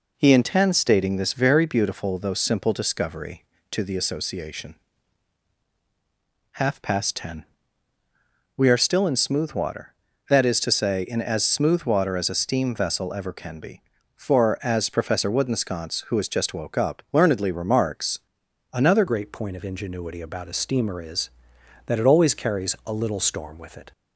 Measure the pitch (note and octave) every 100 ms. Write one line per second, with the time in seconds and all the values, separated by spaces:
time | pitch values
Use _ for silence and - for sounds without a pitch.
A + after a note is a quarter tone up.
0 | _ _ C#3 C3 A#2 F#3+ F#3+ F3 - G2+
1 | F#2 G2 F#2+ - B2+ D3 E3 A#2 G2+ -
2 | G2+ F#2 G2+ F#2 - G#2+ A2+ G#2 G#2+ -
3 | F2 E2 D#2 F2 _ _ _ - F#2+ F#2
4 | - D#2+ - F#2 D#2 - - - _ _
5 | _ _ _ _ _ _ _ _ _ _
6 | _ _ _ _ _ - C3+ - - G2+
7 | - - E2+ D#2+ - _ _ _ _ _
8 | _ _ _ _ _ - C3 A#2+ - F#3
9 | F#3+ B2+ - C#3+ D#3 - D2+ - - _
10 | _ _ _ C#3 B2 A#2 - - G2+ F#2+
11 | F#2 A#2 A#2 A2 - - D3+ E3+ B2+ G#2
12 | F#2+ F#2 F2+ F#2 - C3 C3 A2+ F2+ -
13 | F#2 G2+ F#2 - D#2+ D#2+ D#2 - _ _
14 | _ _ - C3+ A2+ - B2 A2+ - -
15 | - A2 G#2 B2 B2+ A2 - F2 E2 -
16 | - A2+ F#2+ G2+ - F2 D2+ - F#2+ D2
17 | _ C#3+ F3 A2+ G2+ E2+ F2 B2 E2 -
18 | - - _ _ _ _ _ B2+ C#3+ G#3
19 | F3 A2 G#2 - G#2 F#2 G2 F#2 G2 F2+
20 | E2+ E2+ D#2+ F2+ F2+ - - C3+ G#2+ F2+
21 | D#2+ E2+ - _ _ _ - - - A2+
22 | A#2+ D#3+ D#3+ - A#2+ G2+ F#2 - - A2
23 | A2+ G2+ - F2+ D2+ D#2 D#2+ - - _
24 | _